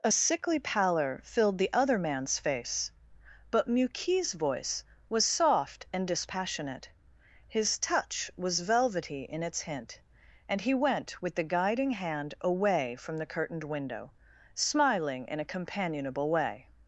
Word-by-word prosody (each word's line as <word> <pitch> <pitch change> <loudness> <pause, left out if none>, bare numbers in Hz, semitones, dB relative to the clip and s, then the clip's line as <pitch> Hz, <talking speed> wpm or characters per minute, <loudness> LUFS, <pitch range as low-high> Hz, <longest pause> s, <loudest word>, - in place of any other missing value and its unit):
A 230 - +4
sickly 325 +6 +4
pallor 175 - +1
filled 205 -5 +2
the 190 - +3
other 255 -2 +4
man's 140 -6 0
face; 130 -5 -1 0.6
but 280 - +3
Mukee's 255 +9 +1
voice - - -2 0.2
was 225 -1 +5
soft 325 -4 +3
and 185 0 -2
dispassionate, 175 -6 -3 0.6
his 220 -2 +2
touch 465 -2 0
was 180 -1 +1
velvety 180 - +1
in 160 +2 -7
its 170 0 -3
hint, 140 -8 -9 0.5
and 200 0 -1
he 260 +5 +2
went 265 -3 0
with 180 -2 -4
the 175 - +1
guiding 200 - +1
hand 155 - -4
away 180 -9 +2
from 160 +5 -8
the 160 0 -5
curtained 160 -1 -4
window, 145 -3 -6 0.4
smiling 190 - +2
in 150 0 -4
a - - -5
companionable 155 -7 -3
way. 160 -1 0
180 Hz, 140 wpm, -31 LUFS, 155-230 Hz, 0.6 s, was